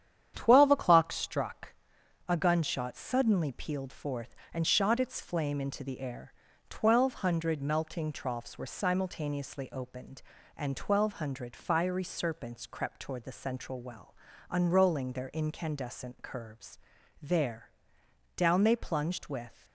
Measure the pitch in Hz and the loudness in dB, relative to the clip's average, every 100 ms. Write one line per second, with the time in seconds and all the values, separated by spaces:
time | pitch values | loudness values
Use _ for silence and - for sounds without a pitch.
0 | _ _ _ - - 254 285 277 - 165 | _ _ _ -2 8 10 10 6 8 8
1 | - - - 147 113 - - _ _ _ | 6 -6 -4 -4 -4 -8 -18 _ _ _
2 | _ _ - 175 175 175 156 - 123 - | _ _ -2 2 4 4 2 -2 -4 -4
3 | - 254 233 196 151 - - 143 135 - | 0 2 4 4 2 -4 -4 -4 -6 -8
4 | 147 123 117 - - 165 160 - 202 226 | -4 -4 -6 -16 -10 -4 0 2 2 2
5 | 254 - - 170 147 143 139 - 131 131 | 0 -4 -4 -2 0 -2 -4 -4 -8 -6
6 | 127 123 131 _ _ _ _ - 220 233 | -6 -8 -14 _ _ _ _ 0 4 4
7 | 262 - 185 165 165 156 139 156 160 - | 2 0 0 0 0 -2 0 0 -2 -4
8 | 156 - 139 120 - - - - 185 185 | -4 -4 -4 -4 -8 -10 -6 -2 0 0
9 | 185 - 147 143 139 - 131 131 127 127 | -2 -4 -4 -4 -6 -8 -8 -8 -8 -10
10 | 127 135 - - - - 143 135 - 202 | -14 -16 -18 -20 -20 -6 -4 -2 0 2
11 | 214 - 147 131 123 - - 165 180 180 | 2 -2 -6 -4 -8 -10 0 2 2 -2
12 | 180 - 170 160 120 120 - - 143 _ | -4 -2 -4 -4 -8 -8 -12 -6 -6 _
13 | - 127 117 - - 127 - 127 123 113 | -8 -8 -8 -8 -6 -6 -6 -8 -8 -14
14 | - - - - - 180 175 185 185 156 | -20 -20 -20 -20 -4 0 4 6 4 2
15 | 127 127 131 160 156 - 160 147 123 - | -2 -4 -4 -2 -4 -2 -4 -4 -6 -6
16 | 123 - - 127 113 110 - - - _ | -10 -10 -8 -8 -8 -14 -18 -18 -20 _
17 | _ _ 147 175 131 113 - _ _ _ | _ _ -2 0 0 -4 -16 _ _ _
18 | _ _ _ - 170 185 208 233 - 151 | _ _ _ 0 2 4 4 2 0 -2
19 | 156 185 - 131 117 - - | 0 -4 -6 -8 -8 -18 -20